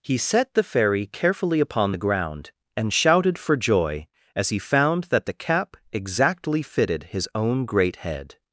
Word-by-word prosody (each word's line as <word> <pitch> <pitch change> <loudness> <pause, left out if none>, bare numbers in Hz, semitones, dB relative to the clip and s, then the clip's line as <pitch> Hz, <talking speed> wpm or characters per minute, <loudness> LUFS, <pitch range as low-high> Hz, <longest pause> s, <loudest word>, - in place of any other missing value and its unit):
He 135 -3 -1
set 245 - +1
the 220 - +5
fairy 100 - +1
carefully 175 - 0
upon 105 -9 0
the 95 - -3
ground, 85 -6 -3 0.3
and 110 -1 -2
shouted 175 - +5
for 155 -4 +1
joy 80 - 0 0.3
as - - -1
he 105 - -1
found 150 - +2
that - - +1
the - - -5
cap - - -2 0.2
exactly 135 - 0
fitted 80 - -2
his 95 -1 -4
own 120 +4 0
great 100 -5 +1
head. 75 -5 -9
110 Hz, 170 wpm, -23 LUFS, 95-155 Hz, 0.3 s, the